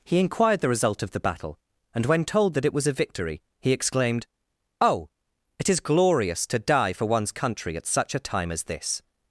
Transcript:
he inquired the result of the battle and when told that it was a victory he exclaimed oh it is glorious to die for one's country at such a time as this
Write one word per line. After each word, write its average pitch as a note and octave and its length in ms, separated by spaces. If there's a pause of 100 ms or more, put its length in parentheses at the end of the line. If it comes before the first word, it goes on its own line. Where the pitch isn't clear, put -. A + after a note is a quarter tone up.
he E3+ 160
inquired G3+ 420
the C#3+ 80
result A2+ 340
of G2 80
the G#2 80
battle E2 380 (360)
and A#2 120
when D#3+ 200
told G3+ 280
that C#3+ 120
it D3+ 80
was C#3+ 140
a C#3+ 60
victory E2+ 480 (180)
he C3 120
exclaimed B2 560 (520)
oh A2+ 300 (500)
it - 100
is F3+ 100
glorious D3 680
to B2 120
die A2+ 340
for - 120
one's G#2+ 260
country G2+ 460
at - 80
such - 300
a C#3 40
time F2 320
as E2 120
this - 380 (300)